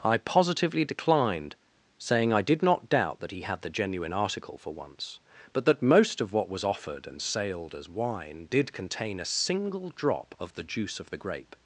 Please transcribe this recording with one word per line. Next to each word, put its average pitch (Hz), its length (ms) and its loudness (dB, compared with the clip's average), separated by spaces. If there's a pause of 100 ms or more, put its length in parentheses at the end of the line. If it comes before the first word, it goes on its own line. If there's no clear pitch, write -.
I 113 140 6
positively 170 640 2
declined, 113 720 2 (420)
saying 117 360 4
I 104 80 6
did 151 220 2
not 180 260 2
doubt 101 300 2
that 80 120 -8
he 92 100 -8
had 90 200 -6
the 85 80 -6
genuine 90 440 -2
article 98 440 -2
for - 160 -10
once, 73 460 -12 (340)
but 131 120 -2
that 139 160 4
most 170 400 6
of 98 120 -2
what 101 160 0
was 92 140 -4
offered 73 420 -4
and 69 160 -12
sailed 90 540 -4
as 73 120 -12
wine 85 640 -6
did 131 240 2
contain 98 460 -6
a 87 60 -6
single 190 680 -4
drop 110 440 0
of 87 160 -10
the 87 80 -8
juice - 360 -6
of - 120 -12
the 82 60 -8
grape. 76 380 -8 (100)